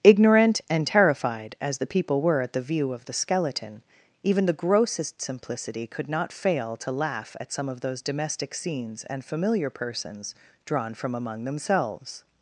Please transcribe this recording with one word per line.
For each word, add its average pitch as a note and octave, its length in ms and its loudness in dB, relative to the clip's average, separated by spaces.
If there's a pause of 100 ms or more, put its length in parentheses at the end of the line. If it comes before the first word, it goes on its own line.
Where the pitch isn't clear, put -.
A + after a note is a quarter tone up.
Ignorant A3 640 8
and D#3+ 200 0
terrified C3 720 2
as C#3+ 160 -4
the C3 100 -4
people D3 360 0
were D#3 180 2
at B2+ 140 -6
the B2+ 80 -2
view C#3 320 -2
of A#2 100 -14
the - 80 -12
skeleton, B2+ 720 -4 (400)
even G3 240 2
the E3+ 80 2
grossest F#3+ 680 0
simplicity A#2+ 680 -8
could - 200 -8
not D#3 240 -4
fail B2 440 -2
to - 160 -8
laugh C3 480 -6
at - 120 -10
some C#3 160 -6
of B2+ 120 -8
those C3 200 -6
domestic D3 540 -6
scenes A#2+ 500 -8
and C3+ 200 -8
familiar E3+ 460 -2
persons G#2 680 -10 (280)
drawn A2+ 300 -4
from B2 220 -6
among A2+ 280 -6
themselves. C3+ 760 -4 (200)